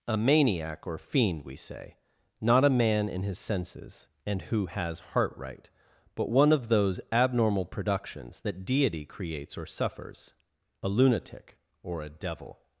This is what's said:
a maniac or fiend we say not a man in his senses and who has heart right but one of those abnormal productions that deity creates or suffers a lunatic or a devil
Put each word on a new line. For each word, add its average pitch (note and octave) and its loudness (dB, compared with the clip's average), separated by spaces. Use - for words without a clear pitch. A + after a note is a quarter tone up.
a A2 0
maniac G#2+ 2
or E2 -6
fiend F2 0
we C#2 -10
say - -14
not A#2+ 4
a C#3+ 6
man A2 4
in F#2 -4
his G2 -4
senses - -6
and G2 -2
who G#2 0
has E2+ -6
heart A#2 0
right C2+ -12
but - -2
one C#3 6
of B2+ 2
those G2+ 4
abnormal A2+ 2
productions F2+ -4
that F#2+ -6
deity G2+ 0
creates D#2+ -8
or D#2+ -8
suffers - -6
a G2 -2
lunatic A#2 2
or E2+ -4
a D2+ -8
devil D#2 -8